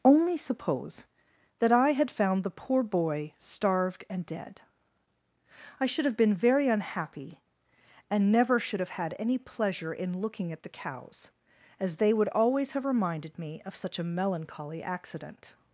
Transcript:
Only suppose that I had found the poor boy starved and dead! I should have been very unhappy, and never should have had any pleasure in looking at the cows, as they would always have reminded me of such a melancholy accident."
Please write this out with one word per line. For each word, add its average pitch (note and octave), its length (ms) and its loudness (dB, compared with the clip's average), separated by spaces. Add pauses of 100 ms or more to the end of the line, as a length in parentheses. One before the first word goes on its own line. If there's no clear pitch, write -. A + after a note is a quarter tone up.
Only D#4+ 340 6
suppose - 680 -6 (540)
that A#3 120 4
I B3+ 200 6
had C#4 180 2
found F#3+ 340 0
the G3 60 -4
poor C4 340 -2
boy D#3+ 540 -2
starved F#3 720 -2
and F3+ 160 -6
dead! - 360 -10 (1160)
I F3 60 2
should C#4+ 200 -2
have A#3+ 120 0
been G#3+ 160 6
very B3+ 340 4
unhappy, F3+ 720 -4 (720)
and G3+ 220 4
never A#3+ 280 6
should G3 220 -4
have F3+ 100 -2
had E3 280 -4
any A#3+ 200 0
pleasure F#3 540 -4
in F3+ 280 -4
looking G3 320 -4
at D#3 100 -12
the E3+ 80 -14
cows, - 600 -12 (480)
as F3+ 180 -2
they G#3+ 180 4
would G#3+ 160 2
always C4 420 2
have C4+ 140 -4
reminded F3 520 -2
me D#3+ 280 -10
of F#3+ 100 -12
such - 220 -6
a E3+ 60 -4
melancholy E3 760 -4
accident." - 720 -10 (200)